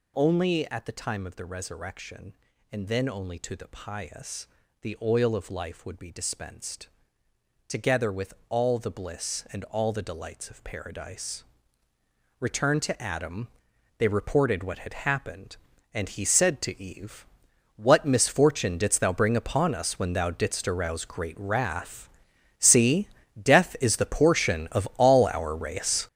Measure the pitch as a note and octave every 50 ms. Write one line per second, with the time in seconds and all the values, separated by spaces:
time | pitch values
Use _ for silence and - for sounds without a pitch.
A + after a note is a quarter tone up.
0 | _ _ _ C3+ C#3+ D#3+ E3+ F3 F#3 F#3 F3 D#3+ D3 - B2+ A#2 - - - -
1 | - B2+ A2 G2 F#2+ F#2 F2+ - F#2 F2 F#2 F2+ F#2 - - E2 F2 F#2+ - -
2 | - - - - F#2 G2 - _ _ _ _ _ _ _ - G#2 G2 F#2+ A2+ B2
3 | C3 C3+ G2 G2+ F#2+ F#2 F2 - - - G2 F#2 - - - - - G#2 G#2 G#2
4 | F#2+ - - - C3+ - - - - _ _ _ _ _ _ _ - A2+ G#2 -
5 | A#2 A2 A2+ A#2 A#2+ A#2 A2 G2 - - G2 F2 E2+ E2+ E2+ - - F#2+ F2+ -
6 | F#2 E2+ E2 - - - - - D#2+ D2 - E2 - - - - - _ _ _
7 | _ _ _ _ _ _ _ _ _ _ _ _ _ _ - A2+ - C3+ C3 B2
8 | A#2+ G#2+ F#2+ F#2+ F#2+ - - _ _ _ A#2 A#2+ A#2+ B2+ B2 A#2 - G#2+ F#2 -
9 | F#2 F2 E2 - - - - - - - - G2+ F#2 - - A2 A2 A2 G#2+ A2
10 | F#2 - E2+ D#2+ E2+ E2 E2 _ - - - - _ - - D#2+ - F2 F2 E2+
11 | D#2 - F#2+ - - - - - - _ _ _ _ _ _ _ _ _ _ _
12 | _ _ _ _ _ _ _ _ B2+ A#2+ - - C#3+ C#3 D3 D3+ - - E3 -
13 | B2 G2+ E2+ E2 E2+ D#2 E2+ G2+ A#2+ - _ _ _ _ _ _ _ _ _ _
14 | A#2+ G#2 G2+ G2+ - - - D3 C#3 A#2 G#2 F2+ G2 F#2+ E2+ - - - - -
15 | - C#3+ C#3 C#3 - - F2 F#2 G2 - - - _ _ _ _ _ _ - A2
16 | G2 - - - G2 - - - F3+ F#3 C#3+ - - - F#2 - G2 F#2 - -
17 | G2 A2 - - - _ - _ _ _ _ _ _ _ _ - G#2+ A#2+ D3+ D#3+
18 | - D3 C3 A#2+ - - - - C#3 D3+ D3 - - G2+ F2+ E2+ G#2 G2 - -
19 | G#2+ F#2+ F2+ - A2 G#2+ A#2 A#2 - - - C3+ E3+ F3 A#2+ E2 E2+ - - -
20 | G2+ F2+ F2+ F2+ F2 F2 F2+ - G#2+ F#2+ - - - G2+ F2+ F2 F2 E2 E2 D#2+
21 | - - - - E2+ E2 - - G2 G2 G#2 B2 B2+ F#2+ D#2 F2 - - - -
22 | - - - _ _ _ _ _ _ _ _ _ - - - B2 A#2 A#2+ D3 F#3+
23 | G#3 - - - _ _ _ A2 G2 B2+ C#3 F3 F3+ - - - - A2+ - -
24 | - - - - C#3+ E3 E3 - - - F2+ D#2+ D#2 - - G#2 F#2+ - - -
25 | B2 C3 C3+ C3 A2 - D2+ D#2 D#2+ D2+ D#2 D#2+ D#2+ D2+ D2 - - - - -
26 | - - _